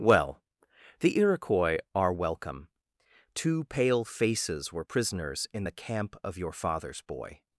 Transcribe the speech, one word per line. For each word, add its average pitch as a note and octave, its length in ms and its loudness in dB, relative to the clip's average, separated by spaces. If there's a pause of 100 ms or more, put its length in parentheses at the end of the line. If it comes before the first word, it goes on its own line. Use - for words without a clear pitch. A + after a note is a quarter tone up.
"Well, G2 400 4 (600)
the - 180 4
Iroquois G2+ 580 2 (160)
are F#2+ 180 2
welcome. E2 580 -4 (680)
Two D#3+ 300 0
pale B2+ 380 2
faces A2 720 -2
were E2 100 -6
prisoners E2+ 720 -4
in G2+ 120 -6
the F2+ 80 -4
camp G#2+ 500 -6
of F#2 160 -6
your F2 140 -4
fathers, - 500 -6
boy." - 420 -12 (160)